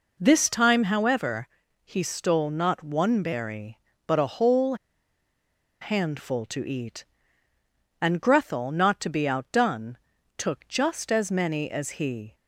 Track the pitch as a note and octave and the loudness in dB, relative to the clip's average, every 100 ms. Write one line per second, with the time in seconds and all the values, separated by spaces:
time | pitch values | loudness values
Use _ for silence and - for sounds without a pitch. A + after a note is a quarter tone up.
0 | _ _ F#3 D#4 - - A#3 A#3 F#3+ G#3+ | _ _ 6 6 4 2 4 4 2 2
1 | A3 C4 C3 A2+ B2+ _ _ _ _ G3 | 2 2 0 -4 -8 _ _ _ _ -4
2 | E3+ - F#3 E3 D3+ D3+ F3+ E3+ D3+ D3 | -4 -4 2 2 2 0 0 -2 -4 0
3 | G3 A#3 D3 B2 A2 G#2+ G#2 - _ _ | 2 2 0 -4 -6 -8 -12 -16 _ _
4 | - D#3 C#3 - A#3 B3+ C4 B3+ _ _ | 0 0 0 2 2 4 0 -4 _ _
5 | _ _ _ _ _ _ _ _ - G#3 | _ _ _ _ _ _ _ _ -4 -2
6 | E3+ C#3+ - B2 A2 C#3 - C3+ A#2 - | -2 -4 -4 -4 -4 -8 -6 -6 -8 -12
7 | - _ _ _ _ _ _ _ _ _ | -20 _ _ _ _ _ _ _ _ _
8 | E3 E3+ A#3+ D4 - B2+ B2 D#3+ F#3+ G3+ | -2 0 4 4 4 -6 -4 2 2 2
9 | F3+ D#3 D3 C3 - A#3 A#3 A#2+ A2+ A#2+ | -4 -2 -2 -2 -2 0 0 -2 -10 -14
10 | _ _ _ - F3+ C#3+ _ - D4 - | _ _ _ -6 -6 -6 _ -2 -2 -2
11 | - A3 G3+ F#3 F3 D3+ D3+ C3 D3 - | -2 -2 0 -2 0 -2 -4 -6 -8 -4
12 | C#3+ A#2+ G#2+ _ | -4 -4 -10 _